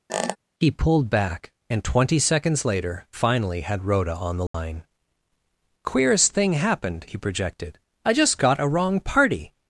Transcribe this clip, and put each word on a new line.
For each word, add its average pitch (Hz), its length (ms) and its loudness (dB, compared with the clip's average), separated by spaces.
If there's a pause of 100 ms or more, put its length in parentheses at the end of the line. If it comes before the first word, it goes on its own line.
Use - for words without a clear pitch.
(600)
He 156 120 4
pulled 156 360 2
back 98 440 -2 (180)
and 107 140 -2
twenty 131 340 2
seconds 156 480 0
later 90 460 -2
finally 107 500 0
had 95 240 -4
Rhoda 92 300 0
on 90 220 -4
the 90 100 -2
line. 82 400 -6 (1000)
"Queerest 254 480 2
thing 196 220 0
happened," 143 540 -2
he - 100 -12
projected. 90 640 -6 (260)
"I 226 80 2
just 294 240 2
got 135 220 4
a 143 80 0
wrong 185 320 0
party." 165 540 0 (160)